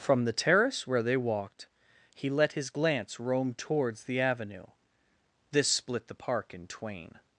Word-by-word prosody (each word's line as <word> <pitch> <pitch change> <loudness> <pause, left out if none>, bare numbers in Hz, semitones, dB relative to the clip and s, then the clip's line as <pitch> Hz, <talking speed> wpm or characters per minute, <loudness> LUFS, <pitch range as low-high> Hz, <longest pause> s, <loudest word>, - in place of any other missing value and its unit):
From 130 -4 +3
the 115 - 0
terrace 195 - +4
where 125 -2 +1
they 120 +3 +2
walked 110 -6 -3 0.5
he - - -5
let 150 +2 +3
his 140 -4 -5
glance 150 -3 -1
roam 130 +1 -1
towards 120 -5 -2
the 130 -1 -2
avenue 110 -7 -1 0.9
this - - +4
split - - +1
the - - -13
park - - -4
in 90 -1 -15
twain. 100 -7 -11
125 Hz, 160 wpm, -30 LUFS, 110-140 Hz, 0.9 s, terrace